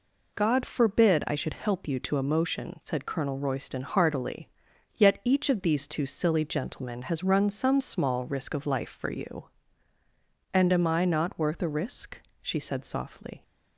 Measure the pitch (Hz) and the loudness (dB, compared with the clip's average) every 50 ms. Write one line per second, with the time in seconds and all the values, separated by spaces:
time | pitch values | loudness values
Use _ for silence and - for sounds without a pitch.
0 | _ _ _ _ _ _ _ - 208 220 247 262 247 - - - 240 220 - - | _ _ _ _ _ _ _ -2 0 2 2 0 -2 -4 2 2 2 4 6 6
1 | 226 214 175 151 - - 151 147 - 165 - - - 220 196 - - - 135 127 | 6 6 6 4 2 -2 -2 -2 -2 -4 -6 -4 -2 -2 -2 -2 -2 -4 -4 -4
2 | - - 151 139 135 139 151 160 170 - - - 123 - - - - - - 143 | -2 -2 -2 0 2 2 2 2 2 0 -2 -6 -6 -8 -10 -12 -8 -4 -4 -4
3 | - - - 170 147 139 135 135 143 139 131 135 - - - 127 135 - - 208 | -4 -4 -4 -4 -2 -2 -4 -2 -2 -2 -2 -2 -4 -6 -6 -6 -6 -2 2 2
4 | 175 160 147 131 123 - - - - _ _ _ _ _ _ _ _ _ _ - | 2 2 2 -2 -4 -4 -6 -8 -12 _ _ _ _ _ _ _ _ _ _ 4
5 | 208 196 196 - _ 240 269 285 - - 254 190 - 170 151 139 - - - - | 4 4 4 2 _ 0 0 2 2 0 0 2 2 0 0 0 0 -4 -4 -4
6 | 143 - - - - 170 160 160 156 151 - 143 127 123 - - 131 123 120 120 | -2 -2 -2 0 0 2 2 2 0 0 -2 -4 -4 -4 -8 -8 -8 -8 -8 -8
7 | 127 - 170 156 190 190 190 196 202 208 202 - - 262 269 277 - - - - | -4 -4 -4 -2 2 2 4 4 4 2 0 0 2 2 2 2 2 0 0 0
8 | 151 135 127 123 123 135 139 135 - - - 143 - 147 139 123 - - - - | 0 2 0 0 -2 -4 -4 -4 -4 -4 -4 -2 -2 0 -2 -2 -2 -6 -10 -8
9 | - - - - - - - - - _ _ _ _ _ _ _ _ _ _ _ | -6 -6 -4 -6 -8 -8 -10 -12 -12 _ _ _ _ _ _ _ _ _ _ _
10 | _ _ _ _ _ _ _ _ _ _ - 185 185 175 180 175 175 165 160 170 | _ _ _ _ _ _ _ _ _ _ 2 4 4 6 4 4 4 2 2 2
11 | 185 180 170 156 160 180 - - 156 151 156 - 185 160 147 147 175 247 - - | 2 2 2 2 0 -2 -2 -2 -2 -2 0 -2 -4 -2 -2 -2 -4 -4 -6 -8
12 | - - - - _ _ _ _ _ - - 151 - - 139 131 - - - 131 | -8 -10 -12 -18 _ _ _ _ _ -4 -4 -4 -2 -2 -4 -4 -4 -4 -6 -6
13 | 123 - - - - - - - _ _ _ _ _ _ _ | -6 -8 -12 -14 -12 -12 -12 -14 _ _ _ _ _ _ _